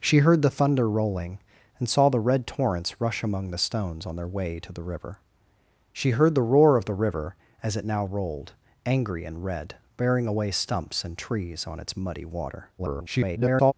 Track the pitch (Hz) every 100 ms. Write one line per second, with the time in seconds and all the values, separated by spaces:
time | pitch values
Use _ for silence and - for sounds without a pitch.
0 | - 151 147 170 139 - 143 135 113 107
1 | 107 92 87 95 _ _ _ _ 123 -
2 | 139 127 110 135 120 - 123 87 87 -
3 | 117 - 107 98 95 87 - 113 95 80
4 | 87 85 87 98 90 85 - 87 85 85
5 | - 101 _ _ _ _ _ _ _ -
6 | 139 117 160 143 117 139 156 127 107 98
7 | 110 80 76 - _ _ 113 104 107 107
8 | 98 101 92 73 - _ _ _ 120 131
9 | 110 85 82 82 95 82 78 - _ -
10 | 123 127 117 104 107 95 - 92 80 -
11 | 90 85 - 113 87 82 - 80 80 95
12 | 92 80 80 85 69 80 - - 90 71
13 | 82 127 98 87 123 131 135